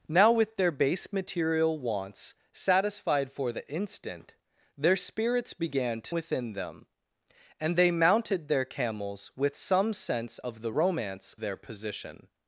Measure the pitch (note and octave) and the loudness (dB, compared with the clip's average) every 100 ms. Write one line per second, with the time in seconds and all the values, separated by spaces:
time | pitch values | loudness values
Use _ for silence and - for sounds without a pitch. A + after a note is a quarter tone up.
0 | - E3 G#3+ A#3 A3 - F3+ C#3 C#3 F3 | 2 6 6 6 2 2 0 2 2 2
1 | - G3 F#3 F3 D#3+ D#3+ D#3+ D#3 B2 G2+ | -2 -4 -4 -2 0 2 2 0 -2 -2
2 | G2 - - - _ - - F#3 G3+ - | -4 -6 -8 -10 _ -4 2 2 2 -2
3 | - D3 C3+ - B2+ A2 - D#3 G3+ - | 0 0 0 -2 -2 -4 -6 -6 -4 -6
4 | G#2 F2 - _ _ _ _ - D#3 F#3 | -8 -10 -14 _ _ _ _ 0 2 2
5 | - - A#3 B3 A#3+ - D#3 C3+ B2 A#2 | 0 0 0 0 -2 -4 -2 0 0 -2
6 | - E3+ - C#3 A#2 G2 F2 E2 - _ | -4 -4 -2 -4 -2 -6 -8 -10 -20 _
7 | _ _ _ _ _ _ D#3 E3+ F3+ E3+ | _ _ _ _ _ _ 0 4 4 6
8 | E3 A3 - F#3 D3 C#3 C3 - A#2+ G#2+ | 4 4 2 -4 0 0 0 -2 -2 -2
9 | G2+ G2+ - - C#3 - - F#3 G#3+ G#3 | -4 -6 -10 -2 -2 0 2 2 2 0
10 | - B2 A#2 - B2 A2+ A2+ B2 F3+ E3 | 0 -2 -2 -6 -8 -6 -2 2 2 0
11 | G2+ F#2+ - - G#2+ F#2+ - G#2 G#2+ - | -4 -6 -8 -6 -6 -6 -8 -6 -6 -6
12 | E2 D#2 - _ | -10 -12 -20 _